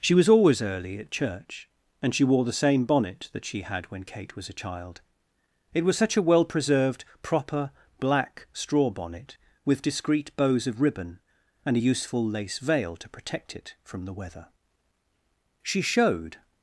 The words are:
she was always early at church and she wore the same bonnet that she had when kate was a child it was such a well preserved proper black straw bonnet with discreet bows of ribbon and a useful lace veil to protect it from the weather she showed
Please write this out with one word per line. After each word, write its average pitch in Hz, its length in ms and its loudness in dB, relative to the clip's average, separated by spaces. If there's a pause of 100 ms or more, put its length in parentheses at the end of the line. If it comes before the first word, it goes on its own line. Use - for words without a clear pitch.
she 175 140 4
was 180 120 8
always 202 360 6
early 95 340 -6
at 104 140 -12
church - 580 -8 (320)
and 127 120 0
she 143 100 2
wore 131 200 4
the 117 100 -2
same 139 320 2
bonnet 117 480 -2
that - 120 -10
she 104 160 -8
had 92 300 -8
when 95 120 -12
kate - 320 -14
was 95 140 -14
a 98 40 -16
child 90 480 -12 (760)
it 165 100 0
was 185 100 2
such 220 220 0
a 202 60 2
well 170 200 6
preserved 135 640 0 (160)
proper 143 480 -2 (300)
black - 520 -2
straw 143 380 0
bonnet 85 480 -12 (260)
with 139 200 0
discreet 151 520 -2
bows 131 300 2
of 120 160 -4
ribbon 90 380 -2 (440)
and 123 140 2
a 117 80 4
useful 123 420 0
lace 104 340 -6
veil 127 360 -2
to - 140 -18
protect - 480 -12
it - 260 -18
from 92 220 -10
the 95 80 -10
weather 90 340 -14 (1160)
she - 180 -4
showed 104 560 0 (260)